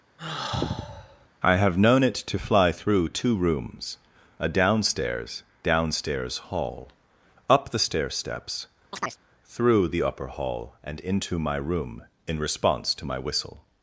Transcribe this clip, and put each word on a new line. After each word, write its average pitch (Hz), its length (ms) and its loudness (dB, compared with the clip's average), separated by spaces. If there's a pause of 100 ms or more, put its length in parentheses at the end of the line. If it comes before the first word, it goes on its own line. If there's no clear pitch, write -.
(1400)
I 92 120 6
have 95 200 4
known 123 280 6
it 123 100 2
to - 240 -6
fly 95 320 6
through 92 380 2
two 120 260 0
rooms, 82 640 -2 (420)
a 80 80 -2
downstairs 82 960 0 (200)
downstairs 78 760 0
hall, 62 560 -6 (560)
up 139 220 4
the 117 80 -2
stair 73 320 -2
steps, - 560 -10 (760)
through 113 440 4
the 80 160 0
upper 67 240 -4
hall, 62 460 -6 (100)
and 78 160 -8
into 92 400 -2
my 71 160 0
room 71 480 -4 (240)
in 80 100 -4
response 76 580 0
to 80 100 -12
my 65 120 -4
whistle. - 460 -8 (200)